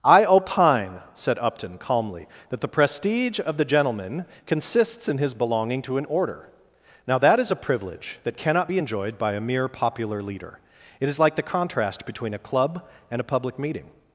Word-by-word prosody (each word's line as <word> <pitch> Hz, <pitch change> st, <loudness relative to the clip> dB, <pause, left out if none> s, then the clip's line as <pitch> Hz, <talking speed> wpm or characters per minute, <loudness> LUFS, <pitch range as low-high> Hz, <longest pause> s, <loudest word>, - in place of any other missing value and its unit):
"I 215 Hz, -, +10 dB
opine," 175 Hz, -, +4 dB
said -, -, -1 dB
Upton, 90 Hz, -, -4 dB
calmly, 110 Hz, -7 st, -3 dB, 0.2 s
"that -, -, -7 dB
the -, -, -2 dB
'prestige' 200 Hz, -, +1 dB
of 160 Hz, -1 st, -3 dB
the 155 Hz, -, +2 dB
gentleman 140 Hz, -, 0 dB, 0.2 s
consists 230 Hz, +8 st, +1 dB
in 145 Hz, -2 st, -1 dB
his 140 Hz, -3 st, -1 dB
belonging 115 Hz, +2 st, -1 dB
to 130 Hz, 0 st, -3 dB
an 140 Hz, -, -2 dB
'order.' -, -, -3 dB, 0.6 s
Now, 130 Hz, +1 st, +2 dB
that 145 Hz, -, +7 dB
is 250 Hz, -3 st, 0 dB
a -, -, +3 dB
privilege -, -, -5 dB
that -, -, -5 dB
cannot 170 Hz, +2 st, +1 dB
be 185 Hz, +2 st, -1 dB
enjoyed 110 Hz, -, -3 dB
by 105 Hz, -2 st, -1 dB
a 105 Hz, -, -4 dB
mere 130 Hz, +3 st, -1 dB
popular 115 Hz, -4 st, -3 dB
leader. 100 Hz, -2 st, -11 dB, 0.4 s
It 135 Hz, -, 0 dB
is 145 Hz, +2 st, -2 dB
like 155 Hz, -1 st, +5 dB
the -, -, 0 dB
contrast 175 Hz, -, -2 dB
between 110 Hz, -3 st, -7 dB
a -, -, -6 dB
club 135 Hz, -, -1 dB, 0.2 s
and 120 Hz, +1 st, -4 dB
a 125 Hz, -, -5 dB
public 130 Hz, -1 st, -2 dB
meeting." 145 Hz, +3 st, -6 dB
135 Hz, 185 wpm, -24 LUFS, 115-165 Hz, 0.6 s, I